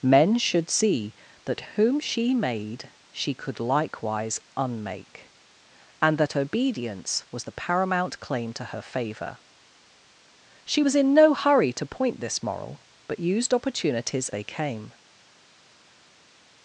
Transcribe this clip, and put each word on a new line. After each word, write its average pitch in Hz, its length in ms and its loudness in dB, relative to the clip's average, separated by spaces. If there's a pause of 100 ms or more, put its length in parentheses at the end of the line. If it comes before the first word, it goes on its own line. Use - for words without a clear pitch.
Men 147 360 6
should 175 320 0
see 127 440 0 (320)
that - 160 -4 (140)
whom 247 240 2
she 240 340 -2
made 120 560 -4 (220)
she - 220 -4
could - 260 -8
likewise 113 840 -2 (160)
unmake,, 107 720 -6 (720)
and 156 160 4
that 151 180 2
obedience 139 960 -2
was 123 120 -8
the 113 80 -10
paramount 180 680 -2
claim 120 340 -4
to 123 120 -10
her 110 160 -8
favour. - 560 -6 (1300)
She - 160 2
was 285 160 4
in 277 180 4
no 311 200 10
hurry 240 400 4
to 143 120 -6
point - 360 -4
this 113 200 -6
moral,, 104 380 -6 (280)
but - 120 -6
used 190 320 0
opportunities 143 760 -2
they 104 160 -6
came. 113 480 -6 (1700)